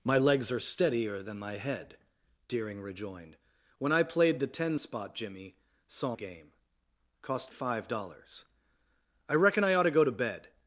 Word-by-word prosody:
"My 135 +1 +4
legs 135 -2 +4
are 125 - -1
steadier 115 - +1
than 105 +1 -10
my 100 0 -8
head," 130 +6 -6 0.5
Deering 105 -4 -4
rejoined. 95 -5 -11 0.4
"When 140 +2 -1
I 165 +1 +6
played 165 -2 +3
the 140 - 0
ten 165 -1 -1
spot 110 -8 -4
Jimmy 95 -4 -9 0.3
saw - - -2
game. 80 -5 -12 0.7
Cost - - -3
five - - -4
dollars. - - -8 0.8
I 150 - -1
reckon 200 +5 +6
I 190 -1 +5
ought 180 -1 +5
to 175 - +5
go 155 0 +6
to - - +1
bed!" - - -4
125 Hz, 165 wpm, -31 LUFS, 100-160 Hz, 0.8 s, I